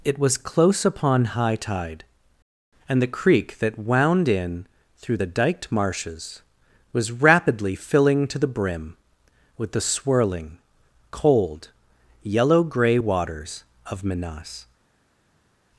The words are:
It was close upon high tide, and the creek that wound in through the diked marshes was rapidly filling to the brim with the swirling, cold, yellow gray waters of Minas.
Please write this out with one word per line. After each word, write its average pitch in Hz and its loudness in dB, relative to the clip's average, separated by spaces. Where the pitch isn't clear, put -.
It 143 -2
was 139 0
close - 2
upon 131 2
high 113 -2
tide, 85 -8
and 127 2
the 123 0
creek 123 2
that 110 -2
wound 143 2
in 90 -2
through 117 -2
the 95 -2
diked 120 -2
marshes 90 -4
was 117 -2
rapidly 123 4
filling 143 2
to 139 -8
the 139 0
brim 87 -6
with 110 -6
the 110 -2
swirling, 92 -2
cold, 95 0
yellow 131 4
gray 120 2
waters 87 -4
of 95 -10
Minas. 87 -8